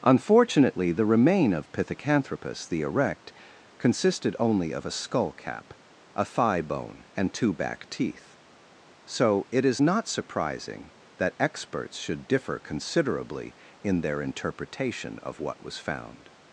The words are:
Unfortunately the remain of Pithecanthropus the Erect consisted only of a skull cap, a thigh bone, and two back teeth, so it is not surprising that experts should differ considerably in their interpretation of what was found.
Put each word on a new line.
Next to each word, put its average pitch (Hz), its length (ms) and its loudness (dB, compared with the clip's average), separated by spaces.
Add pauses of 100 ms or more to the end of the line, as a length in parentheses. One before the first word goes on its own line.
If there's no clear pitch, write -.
Unfortunately 131 880 6
the 85 140 2
remain 120 480 6
of 76 180 -2
Pithecanthropus - 960 -2
the 80 160 -2
Erect 90 500 -2 (460)
consisted - 640 2
only 101 320 2
of 69 140 -6
a 87 40 -6
skull 101 420 -4
cap, - 420 -14 (420)
a 101 80 0
thigh 104 380 0
bone, 67 520 -8
and 95 200 -2
two 104 200 0
back 60 360 -6
teeth, - 480 -8 (680)
so 107 460 2
it 127 140 2
is 131 160 2
not 180 260 2
surprising 73 840 -6 (240)
that 92 240 0
experts - 580 -4
should 76 300 -8
differ 127 300 -2
considerably 69 1000 -4 (260)
in 92 180 0
their 76 200 -2
interpretation 71 1000 -6
of 65 180 -10
what 73 220 -8
was - 160 -12
found. 58 520 -10 (220)